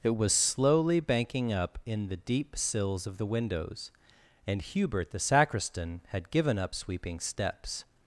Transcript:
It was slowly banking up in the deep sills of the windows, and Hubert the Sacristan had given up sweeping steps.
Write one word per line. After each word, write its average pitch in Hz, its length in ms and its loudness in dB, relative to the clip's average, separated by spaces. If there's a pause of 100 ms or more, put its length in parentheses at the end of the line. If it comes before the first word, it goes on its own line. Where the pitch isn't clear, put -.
It 117 120 4
was 107 180 4
slowly 160 640 4
banking 120 540 0
up 90 320 0
in 107 220 -2
the 92 100 -4
deep 127 380 -2
sills 98 500 -2
of 95 120 -8
the 110 80 -2
windows, 101 680 -4 (560)
and 98 140 -2
Hubert 117 500 -2
the 95 80 -6
Sacristan 92 880 2
had 92 240 -8
given 147 280 2
up 92 180 -4
sweeping 87 460 -6
steps. - 640 -6 (240)